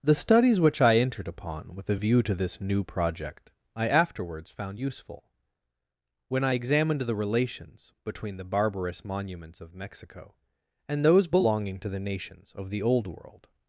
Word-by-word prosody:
The 150 Hz, +1 st, +5 dB
studies 230 Hz, +5 st, +5 dB
which 155 Hz, -3 st, +4 dB
I 115 Hz, -3 st, +8 dB
entered 115 Hz, -5 st, -1 dB
upon 85 Hz, -1 st, -10 dB
with 95 Hz, -, -13 dB
a 105 Hz, -, +1 dB
view 110 Hz, +5 st, +3 dB
to 105 Hz, -2 st, -2 dB
this 90 Hz, 0 st, -5 dB
new 100 Hz, 0 st, -1 dB
project, 85 Hz, -2 st, -5 dB, 0.2 s
I 115 Hz, 0 st, -1 dB
afterwards 90 Hz, -, 0 dB
found 100 Hz, +1 st, -9 dB
useful, 130 Hz, -, -9 dB, 1.0 s
when 130 Hz, +1 st, -1 dB
I 135 Hz, -1 st, +2 dB
examined 145 Hz, +4 st, +1 dB
the 120 Hz, -2 st, -2 dB
relations 115 Hz, +4 st, -4 dB
between 105 Hz, -3 st, -8 dB
the 95 Hz, 0 st, -13 dB
barbarous 95 Hz, -3 st, -2 dB
monuments 95 Hz, -4 st, -9 dB
of 85 Hz, 0 st, -16 dB
Mexico, 95 Hz, +2 st, -15 dB, 0.5 s
and 145 Hz, 0 st, -2 dB
those 175 Hz, +3 st, +7 dB
belonging 105 Hz, -, +1 dB
to 105 Hz, -, -7 dB
the 95 Hz, 0 st, -6 dB
nations 100 Hz, -1 st, -8 dB
of 95 Hz, 0 st, -10 dB
the 105 Hz, -1 st, -4 dB
old 120 Hz, -3 st, +2 dB
world. 85 Hz, -, -16 dB
105 Hz, 165 wpm, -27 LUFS, 95-130 Hz, 1.0 s, I